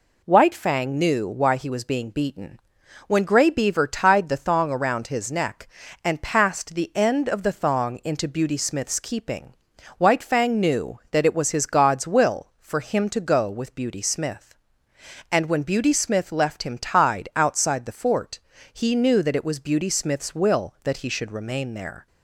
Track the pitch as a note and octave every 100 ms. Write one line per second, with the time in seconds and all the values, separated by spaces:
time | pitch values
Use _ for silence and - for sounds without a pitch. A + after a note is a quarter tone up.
0 | _ _ - F#3 E4 - F#3 C3+ B2+ C#3
1 | E3+ C3 G2 B2 C3+ C3 C#3 B2 A#2 B2+
2 | A#2 B2+ C#3+ - G2 - _ _ _ -
3 | - G3+ F#3 A3 D#4+ D#4 G#3+ F3 D3 -
4 | F#3+ G3 E3+ C#3 - E3 D#3+ C3 C3+ A#2
5 | A#2 C3 A2 D#3+ C#3 - - - - -
6 | F3 D#3+ - A3+ G3+ F#3 - E3+ E3+ -
7 | A3 C4+ C#4 G#3 G3 - D#3 C3 A#2+ B2
8 | D#3+ D3+ D3+ D#3 D#3 C#3+ - C#3+ B2+ -
9 | - A3+ - G2+ - _ _ _ - -
10 | F3+ C4 - A#3+ A#3+ A3+ F3+ B2 D2+ A#2+
11 | _ D3+ D#3 E3 D3 D#3 - D3+ C#3 C3+
12 | E3 A#3 F#3+ G2 - _ - D#3 - G#3
13 | G#3 A3+ E3+ C#3+ G#2+ G#2 C3+ - B2 G2+
14 | - - D3+ G2+ _ _ _ _ _ _
15 | - - - E3+ D#3+ D#3+ C#3 G3+ C4+ C#4+
16 | - G3 F3 D#3 D3+ - D3 A#2+ - F#3
17 | C#3+ G2+ - D#3 D3+ - E3 C3+ A#2 -
18 | B3 F3+ - - _ _ - - A#3 A#3+
19 | B3+ A#3 D3+ C#3+ D#3 D3 C#3+ D3+ F#3 -
20 | D#3 C#3+ - D#3 G3+ D3+ F2+ _ - C3+
21 | B2+ - A2 G#2+ A2 C3 C3 G#2+ F2+ -
22 | _ _